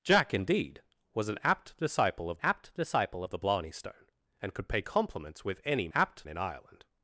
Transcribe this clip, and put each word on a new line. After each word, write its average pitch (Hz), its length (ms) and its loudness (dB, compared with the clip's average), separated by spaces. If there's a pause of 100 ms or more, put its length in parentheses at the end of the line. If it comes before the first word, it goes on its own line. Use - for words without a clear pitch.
Jack, 185 300 6
indeed, 98 480 0 (320)
was 107 160 0
an 107 140 -4
apt - 340 0
disciple 98 520 0
of 85 140 -6
apt - 320 -2
disciple 107 480 -2
of 90 100 -6
the 92 80 -6
Blarney 92 320 2
Stone, - 400 -14 (300)
and 98 120 -6
could - 160 -8
pay 107 120 0
compliments 92 640 -4
with 98 200 -4
any 127 300 0
apt - 340 -2
in 78 100 -10
Ireland. - 480 -8 (180)